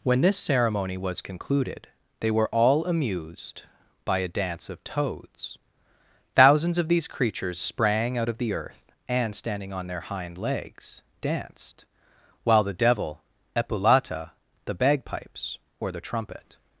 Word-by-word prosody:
When 125 0 +3
this 190 +2 +5
ceremony 105 - +2
was 95 -1 -3
concluded, 130 +9 -3 0.3
they 110 - +1
were 110 0 +2
all 130 +8 +4
amused 100 - -3 0.4
by 95 - +1
a 95 - -1
dance 90 -1 -2
of - - -11
toads. - - -5 0.8
Thousands 150 +6 +8
of 170 - +1
these 170 -2 +2
creatures 95 -8 -1
sprang 110 +4 +2
out 115 -1 0
of 115 -1 -3
the 120 -3 -1
earth, - - -7 0.2
and 120 -4 0
standing 100 -3 -4
on 95 -1 -5
their 90 -1 -5
hind 90 -1 -8
legs, - - -6 0.2
danced, - - -6 0.6
while 110 -2 +6
the 100 0 -4
devil 100 -7 +1 0.3
epulata 80 0 +2 0.3
the - - -3
bagpipes 135 +5 -1 0.2
or 95 - -3
the 85 -1 -8
trumpet. 115 +3 -8
110 Hz, 140 wpm, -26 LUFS, 95-125 Hz, 0.8 s, Thousands